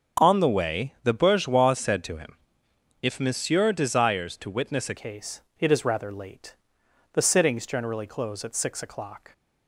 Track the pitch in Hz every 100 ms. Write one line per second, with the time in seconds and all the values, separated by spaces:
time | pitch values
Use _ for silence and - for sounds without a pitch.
0 | _ - 165 196 160 98 82 82 135 _
1 | 120 113 180 202 135 127 131 131 - 98
2 | - 80 - _ _ _ _ _ _ _
3 | 127 - 131 123 - 165 214 185 135 123
4 | 117 98 85 - 104 98 - 139 - 104
5 | 117 104 - - _ _ 156 147 123 110
6 | 104 101 98 - - _ _ _ _ _
7 | _ - - 185 165 117 - 131 117 110
8 | 104 - 113 104 117 - 139 - - -
9 | 101 104 - _ _ _